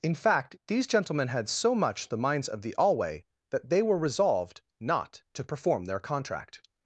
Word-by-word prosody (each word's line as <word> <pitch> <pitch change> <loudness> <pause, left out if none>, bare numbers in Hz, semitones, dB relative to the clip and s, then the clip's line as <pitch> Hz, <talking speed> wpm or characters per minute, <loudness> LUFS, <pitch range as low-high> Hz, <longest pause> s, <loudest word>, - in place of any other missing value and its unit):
In 165 +1 +1
fact, 215 +8 +2
these 245 +4 0
gentlemen 165 - +2
had 120 -4 -3
so 235 - +3
much 220 - 0
the - - -3
minds 135 +3 0
of 110 -1 -8
the 115 - -6
alway, - - +2 0.3
that - - -3
they 180 +5 +5
were 210 -5 +3
resolved 155 - +1 0.2
not - - -2
to - - -7
perform 90 - -1
their 95 +1 -4
contract. 135 - -6
145 Hz, 185 wpm, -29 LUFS, -, 0.3 s, they